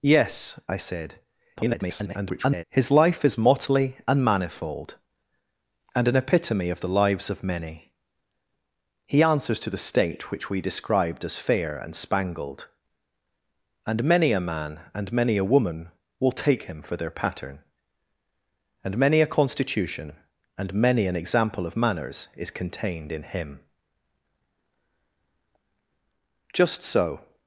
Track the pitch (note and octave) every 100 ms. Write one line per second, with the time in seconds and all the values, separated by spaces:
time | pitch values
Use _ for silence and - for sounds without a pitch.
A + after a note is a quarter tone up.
0 | C#3 D3+ A2+ - - - - G2 - F2
1 | D#2 - _ _ _ - A#2+ A#2 F#2 -
2 | G#2 F#2 F#2+ - C3 F2+ E2 - A#2+ C#3+
3 | E3 E3 C#3 A#2+ A2+ B2 - C#3 C3+ -
4 | - C#3 B2 G2 F2 - D#2 D2 D2+ -
5 | _ _ _ _ _ _ _ _ _ B2+
6 | A#2+ C3 - E3+ - G#2 F2 F2 F2+ G2
7 | G2+ F#2+ - F#2+ F#2+ F2 E2 D#2+ _ _
8 | _ _ _ _ _ _ _ _ _ _
9 | _ C#3+ D#3+ D3+ - A2 - F#2+ - B2+
10 | F2 D#2+ - - - G2 F2 - - G#2
11 | E2+ E2 E2 - - A2 E2 D2 - D#2
12 | - G2 F#2 D#2+ C#2+ C#2 - _ _ _
13 | _ _ _ _ _ _ _ _ - A2
14 | C3+ F3 D3+ G2+ F2 D#2+ D2+ D#2 - G#2
15 | G2 A#2+ A#2+ G#2 F#2+ C#3 G2 D#2+ E2+ _
16 | _ _ B2+ - D3 B2+ - D#2 - E2+
17 | E2 - F#2+ - C#2 C#2 _ _ _ _
18 | _ _ _ _ _ _ _ _ G2 G2+
19 | C#3 D#3 D3+ - C#3 - C3 - F2 -
20 | D#2 D2 _ _ _ - F#2+ G2+ B2 B2
21 | F#2+ F2 F2 A#2+ A2 - E2+ A2+ A#2 F2
22 | C2 - - - F2 - F2+ - G#2 E2+
23 | D2+ D#2 D#2 F#2 D2+ C#2 _ _ _ _
24 | _ _ _ _ _ _ _ _ _ _
25 | _ _ _ _ _ _ _ _ _ _
26 | _ _ _ _ _ - F3 - - G#2+
27 | F2 C#2 - _